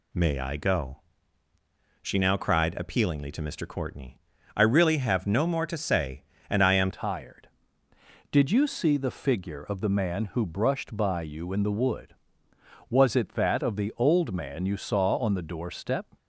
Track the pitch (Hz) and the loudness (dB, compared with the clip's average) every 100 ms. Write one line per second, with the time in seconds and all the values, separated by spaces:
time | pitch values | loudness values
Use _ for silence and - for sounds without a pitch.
0 | _ 98 82 69 65 73 98 90 67 65 | _ 0 2 0 -4 -2 0 0 -2 -10
1 | _ _ _ _ _ _ _ _ _ _ | _ _ _ _ _ _ _ _ _ _
2 | - 98 95 98 - 82 80 90 95 120 | -4 0 2 0 2 2 2 -2 -4 0
3 | 101 76 71 - 76 - 82 - 78 71 | 0 -2 -8 -6 -8 -6 -8 -6 -8 -8
4 | 67 - _ _ _ - 110 135 170 156 | -16 -18 _ _ _ 2 4 4 4 2
5 | 127 92 101 113 165 165 165 151 - 104 | 0 0 2 0 0 -2 -4 -6 0 0
6 | 67 67 _ _ _ 101 95 95 95 - | 0 -8 _ _ _ 2 4 4 2 -2
7 | 107 87 - - - _ _ _ _ _ | -6 -6 -10 -20 -20 _ _ _ _ _
8 | - - _ 143 135 220 285 - 165 147 | -20 -20 _ 2 4 4 2 0 0 2
9 | 131 - - 117 - 143 - 98 101 101 | -2 -2 0 0 -2 -10 -6 -2 0 0
10 | 92 90 110 127 98 85 117 135 - 107 | 0 -2 -2 -2 -2 0 0 0 -6 -2
11 | 101 87 80 76 87 98 104 104 131 98 | -2 -2 -4 -6 -4 -2 0 0 -2 -2
12 | - - _ _ _ _ - - - 123 | -10 -20 _ _ _ _ -20 -20 0 4
13 | 131 127 104 - 92 120 135 101 101 - | 6 4 0 0 0 2 -2 -2 -4 2
14 | 127 180 143 90 69 73 95 98 - 104 | 2 4 0 -4 -4 -4 -2 -2 -2 0
15 | 95 143 117 98 80 85 104 - - 143 | 2 2 0 0 -2 -6 -6 -8 -6 -6
16 | - _ | -6 _